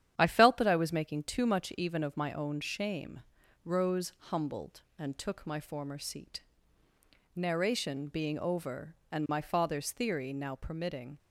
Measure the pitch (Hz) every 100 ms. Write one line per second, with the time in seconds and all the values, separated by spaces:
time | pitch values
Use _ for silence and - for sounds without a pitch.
0 | _ - 165 - 233 254 214 170 160 165
1 | 156 151 147 - 240 190 - - 175 165
2 | 147 151 147 - 147 147 - - 208 175
3 | - - - _ - _ - 180 185 185
4 | 175 _ - 170 147 117 73 - _ -
5 | 147 139 - 190 - 151 - 147 143 143
6 | - - - - _ _ _ _ _ _
7 | _ _ _ 175 175 165 196 240 - 139
8 | 147 160 156 151 170 175 156 127 156 -
9 | _ 156 147 147 - 175 165 147 - -
10 | 240 160 131 139 139 135 - 160 175 147
11 | 123 147 _